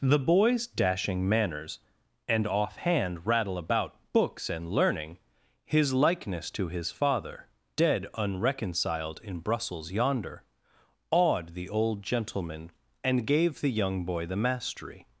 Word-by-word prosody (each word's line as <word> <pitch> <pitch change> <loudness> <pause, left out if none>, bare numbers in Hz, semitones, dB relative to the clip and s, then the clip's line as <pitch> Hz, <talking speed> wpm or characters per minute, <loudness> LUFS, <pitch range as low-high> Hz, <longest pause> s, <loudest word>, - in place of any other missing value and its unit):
The 140 +2 +5
boy's 210 - +4
dashing 95 - 0
manners, 85 -9 0 0.5
and 110 -2 +2
offhand 105 - -1
rattle 110 -6 +1
about 80 - -1 0.2
books - - +1
and 85 0 -4
learning, 80 +1 0 0.4
his 150 -3 +3
likeness 130 - +1
to 95 -5 -2
his 85 0 -3
father 140 +4 -2 0.3
(dead - - +3
unreconciled 95 - -1
in 95 -6 -8
Brussels 90 -6 -3
yonder) 120 +2 -1 0.7
awed 160 - +3
the 90 +1 -7
old 110 -1 0
gentleman 90 -7 -4 0.3
and 125 -3 +1
gave 155 +2 +2
the 140 - +2
young 95 -5 -1
boy 85 -1 -3
the 95 +2 -5
mastery. 125 +4 -3
105 Hz, 125 wpm, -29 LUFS, 90-130 Hz, 0.7 s, The